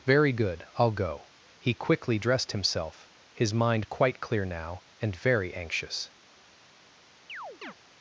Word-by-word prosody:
"Very 140 +1 +7
good; 100 -8 -2
I'll 120 -1 +6
go." 95 -9 -5 0.3
He 125 - +1
quickly 125 -4 +1
dressed 125 +4 +1
himself, 100 -4 -1 0.2
his 115 -4 +1
mind 115 -2 +2
quite 130 -3 +2
clear 105 -5 -1
now, 85 0 -8 0.2
and 110 -3 -1
very 100 -1 +1
anxious. 85 -3 -4
110 Hz, 120 wpm, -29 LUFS, 90-125 Hz, 0.3 s, Very